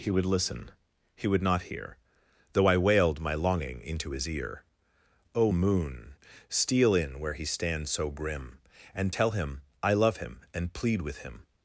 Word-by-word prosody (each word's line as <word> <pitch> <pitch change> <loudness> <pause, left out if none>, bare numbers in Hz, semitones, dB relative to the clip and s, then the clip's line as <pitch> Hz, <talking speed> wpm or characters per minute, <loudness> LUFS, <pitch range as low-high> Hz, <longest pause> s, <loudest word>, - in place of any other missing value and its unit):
"He - - -4
would 95 -2 +2
listen, 90 -10 -1 0.4
he - - -4
would 95 -2 +2
not 90 -1 +3
hear, - - -10 0.5
Though 95 - +5
I 90 -1 +6
wailed 90 -5 +5
my 75 -1 -2
longing 80 -7 -1
into 80 -3 -6
his 70 +2 -3
ear. 80 -4 -6 0.7
"O 115 -3 +4
moon, 85 -8 0 0.3
steal 125 -5 +4
in 75 -7 0
where 75 -1 -4
he 80 - -8
stands 80 -1 -2
so 75 -1 -1
grim, 70 -4 -7 0.3
And 95 0 -2
tell 110 +5 +2
him 75 -10 -5 0.2
I 100 - +3
love 110 +2 +4
him - - -11
and 85 +1 -5
plead 115 -5 0
with 75 -2 -8
him. - - -14
85 Hz, 175 wpm, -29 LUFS, 75-95 Hz, 0.7 s, I